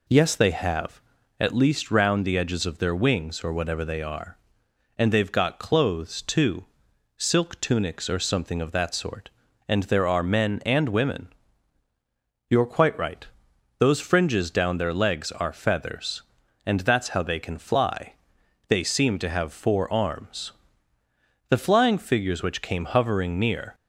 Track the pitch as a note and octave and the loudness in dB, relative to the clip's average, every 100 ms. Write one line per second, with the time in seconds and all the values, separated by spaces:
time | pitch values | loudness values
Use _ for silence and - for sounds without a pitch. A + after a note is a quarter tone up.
0 | _ C3 D#3+ - G2+ E2+ F#2 D#2+ - - | _ 4 4 4 2 2 -4 -4 -6 -14
1 | _ _ _ _ A2+ A#2 C#3 D3+ - A2 | _ _ _ _ -2 4 2 2 0 2
2 | G2+ G2+ F#2+ F#2 E2+ F2 F2+ D#2 F2+ F2 | 4 2 2 0 0 -2 -4 -2 -2 0
3 | C3 A2+ D#2+ - E2+ E2 E2 D#2+ D#2+ D#2+ | 0 0 -4 -8 -4 -4 -4 -4 -4 -6
4 | D2+ D2+ - - _ _ _ _ _ - | -6 -8 -12 -18 _ _ _ _ _ 0
5 | A2+ G#2+ G2 - F2 - - D#3+ B2+ E2 | 2 2 2 0 -2 -4 0 2 2 0
6 | D#2+ - - - C3+ E2+ - _ _ _ | -6 -10 -4 0 0 0 -12 _ _ _
7 | _ _ - E3+ E3+ - - A#2+ C3 - | _ _ 0 0 0 -8 0 0 0 -4
8 | - F2+ - G2 E2 E2+ E2 F2+ E2+ - | -4 -4 -2 -4 -2 -4 -2 -4 -4 -6
9 | - - - _ _ _ - G#2 F#2+ G2+ | -8 -12 -18 _ _ _ -2 -2 2 2
10 | F2+ F2+ F2 G#2+ G#2+ G#2 - C#3 C#3+ G#2 | 2 2 2 2 0 -2 0 0 2 0
11 | C3+ - F2+ _ _ _ _ _ _ _ | -2 -6 -12 _ _ _ _ _ _ _
12 | _ _ _ _ _ A#2+ A#2+ - D#3+ - | _ _ _ _ _ 2 2 2 2 2
13 | E2 E2+ - _ _ _ _ _ B2+ C#3+ | -6 -6 -20 _ _ _ _ _ 2 2
14 | - F3+ F3 A2 E2+ - F2+ F2+ E2+ E2+ | 2 4 4 0 0 0 0 0 -2 2
15 | G#2+ E2 - - E2+ - - F2 - - | 0 0 -8 -6 -6 -2 -2 0 -4 -8
16 | - - _ _ _ _ - G2+ F#2 B2 | -10 -10 _ _ _ _ -2 0 2 0
17 | - G2 E2+ E2 - D#2+ - B2+ A#2+ - | 0 -4 -2 -6 -6 -12 -2 0 0 -4
18 | - _ _ _ _ _ _ G2+ E2+ - | -14 _ _ _ _ _ _ 0 0 0
19 | C#3 F#2+ F2+ F2 E2 - A#2 G2+ - A2 | 0 0 -2 -2 -4 -4 -2 0 0 -2
20 | F#2+ - G#2 - - _ _ _ _ _ | -2 -6 -12 -14 -14 _ _ _ _ _
21 | _ _ _ _ _ B2+ - G#3 B3 G#3 | _ _ _ _ _ -2 4 4 4 0
22 | - A#2 F#2+ F2 F2+ - - F#2 E2+ B2 | -2 -2 0 -2 -4 -6 -6 -6 0 0
23 | A#2 G2+ F2+ F2 A2+ E2 - - | 2 0 0 0 -2 -2 -8 -16